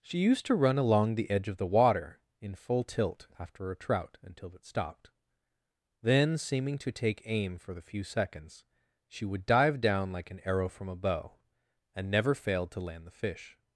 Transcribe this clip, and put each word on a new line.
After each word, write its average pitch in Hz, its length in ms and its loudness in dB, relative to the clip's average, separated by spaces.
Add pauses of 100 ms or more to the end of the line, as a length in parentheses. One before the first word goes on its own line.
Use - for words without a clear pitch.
She - 160 -6
used 220 300 4
to 262 80 4
run 135 220 4
along 113 380 4
the 110 140 -2
edge 101 180 0
of 101 100 -6
the 98 80 -2
water 107 540 2 (220)
in 98 140 -10
full 123 280 -2
tilt - 440 -2 (100)
after 92 340 -8
a 92 40 -6
trout - 460 -4
until 95 340 -14
it - 100 -20
stopped; - 460 -8 (880)
then, 139 360 4
seeming 139 420 -2
to 131 120 -6
take 110 340 -2
aim 101 320 -2
for 92 160 -12
the 87 80 -10
few 101 220 -8
seconds, 85 640 -6 (420)
she - 180 -8
would 98 200 -4
dive 139 340 4
down 98 320 0
like 90 200 -10
an 92 100 -14
arrow 95 260 0
from 95 220 -10
a 90 60 -8
bow, 90 380 -2 (600)
and 95 140 -6
never 110 240 2
failed 92 380 -2
to - 80 -8
land 82 260 -10
the 87 60 -18
fish. - 460 -8 (180)